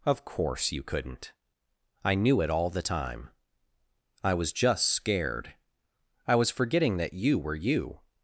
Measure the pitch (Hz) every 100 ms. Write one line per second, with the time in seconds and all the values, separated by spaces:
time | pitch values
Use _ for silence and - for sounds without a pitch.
0 | - 139 - - 78 64 - 73 - 78
1 | 65 64 - _ _ _ _ _ _ _
2 | 104 98 117 123 78 80 87 92 - 85
3 | 65 57 58 _ _ _ _ _ _ _
4 | _ _ 98 90 85 - 123 101 - -
5 | - 98 71 58 - - _ _ _ _
6 | _ _ - 120 120 - 120 165 147 92
7 | 82 92 120 120 73 78 98 143 73 -
8 | _ _